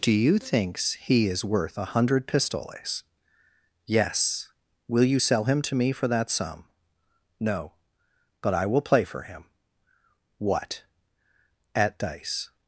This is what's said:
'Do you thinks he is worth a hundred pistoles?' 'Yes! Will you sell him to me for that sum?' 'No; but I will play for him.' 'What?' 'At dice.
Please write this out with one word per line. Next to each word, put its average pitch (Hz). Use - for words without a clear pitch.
'Do 120
you 123
thinks -
he 117
is 90
worth 95
a 98
hundred 127
pistoles?' -
'Yes! -
Will 117
you 131
sell 117
him 135
to -
me 123
for 127
that 117
sum?' 80
'No; 98
but 101
I 90
will 117
play 127
for 67
him.' 82
'What?' 98
'At 104
dice. -